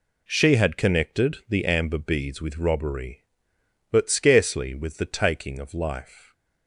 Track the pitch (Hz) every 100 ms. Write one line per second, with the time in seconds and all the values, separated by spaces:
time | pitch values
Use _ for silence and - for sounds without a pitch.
0 | _ _ _ - 156 127 95 78 101 87
1 | 76 - 131 - _ 101 - 82 82 80
2 | 76 78 69 69 80 73 82 78 78 69
3 | 64 67 _ _ _ _ _ _ _ 113
4 | - - 147 123 - 76 65 67 78 -
5 | 92 - 95 78 69 67 69 85 80 65
6 | - - - _ _ _